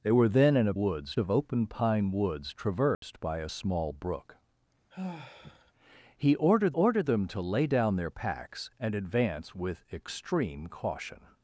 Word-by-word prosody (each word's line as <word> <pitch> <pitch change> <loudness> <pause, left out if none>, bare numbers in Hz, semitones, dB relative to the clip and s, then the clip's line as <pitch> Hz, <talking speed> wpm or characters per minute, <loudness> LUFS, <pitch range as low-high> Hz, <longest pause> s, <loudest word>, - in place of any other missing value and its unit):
They 105 - +2
were 120 -1 +7
then 135 +5 +7
in 115 -4 +4
a 100 - +1
woods 80 -8 -2
of - - 0
open 125 -5 +1
pine 110 -3 +1
woods 80 -9 -2
traversed - - -1
by 80 0 -4
a 80 -1 -7
small 85 -2 -3
brook. 70 - -8 1.8
He 145 0 +4
ordered 195 +4 +4
ordered 210 +1 +3
them 110 -7 +2
to 100 - -6
lay 105 - +1
down 115 -9 +2
their 85 -3 -3
packs - - -7
and 110 -1 -3
advance 95 -4 -1
with 90 -2 -6
extreme 75 +4 -4
caution. - - -7
105 Hz, 150 wpm, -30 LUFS, 85-125 Hz, 1.8 s, were